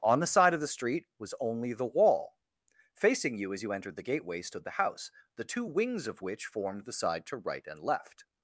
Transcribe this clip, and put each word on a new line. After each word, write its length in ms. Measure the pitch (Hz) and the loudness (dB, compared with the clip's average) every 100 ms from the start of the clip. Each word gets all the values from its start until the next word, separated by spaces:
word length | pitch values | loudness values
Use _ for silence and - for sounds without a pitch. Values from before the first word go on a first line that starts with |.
On 160 | 110 127 | 6 4
the 80 | 170 | 6
side 260 | 196 180 | 6 6
of 80 | 165 | 6
the 60 | 147 | -4
street 380 | - 120 156 - _ | -4 -2 -2 -6 _
was 160 | 104 - | -12 -4
only 340 | 117 117 123 | -4 -2 -4
the 120 | 113 | -2
wall; 540 | 123 151 208 101 - _ _ _ _ _ _ | 0 6 6 6 -2 _ _ _ _ _ _
facing 420 | _ 208 262 147 110 | _ 4 4 -2 -2
you 160 | 95 | -4
as 80 | 98 | -4
you 100 | 104 | -4
entered 240 | 98 95 | -4 -6
the 80 | 87 | -8
gateway 380 | 92 147 87 87 | -4 -4 -2 -8
stood 220 | - 87 | -6 -10
the 80 | - | -6
house, 400 | - - - - - _ | 0 -2 -2 -16 -18 _
the 80 | - | -12
two 220 | 113 240 | -8 -6
wings 440 | 233 151 240 233 110 | -2 0 0 -2 -6
of 140 | - | -6
which 240 | 92 107 - | -8 -8 -8
formed 400 | 110 98 101 113 | -4 -4 -6 -10
the 60 | |
side 340 | - 92 82 - | -2 -2 -2 -6
to 100 | 127 | -8
right 300 | 85 69 76 | -6 -6 -10
and 140 | 76 | -8
left. 440 | 98 113 - - - _ | -2 -4 -4 -20 -20 _